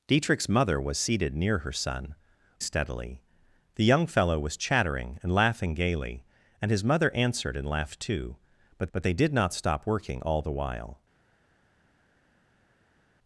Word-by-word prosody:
Dietrich's - - +3
mother 70 - +3
was 70 +1 -3
seated 95 - +1
near 100 +6 +1
her - - -7
son; 65 +4 -4 0.4
steadily, - - -4 0.6
the 110 - +2
young 140 +9 +6
fellow 85 - +2
was 75 +1 -4
chattering 65 -4 0
and 90 - -2
laughing 105 -3 +3
gaily, 75 -8 -2 0.4
and 105 +1 0
his 105 -2 +1
mother 155 +4 +3
answered 120 - 0
and 70 +1 -6
laughed 75 0 -4
too, 60 +1 -4 0.4
but - - -4
but - - -5
they 90 - +2
did 150 - +3
not 90 -9 +2
stop 75 0 -2
working 100 -12 -3
all 75 +1 -1
the 75 - -4
while. 60 -4 -7
80 Hz, 150 wpm, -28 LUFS, 70-110 Hz, 0.6 s, young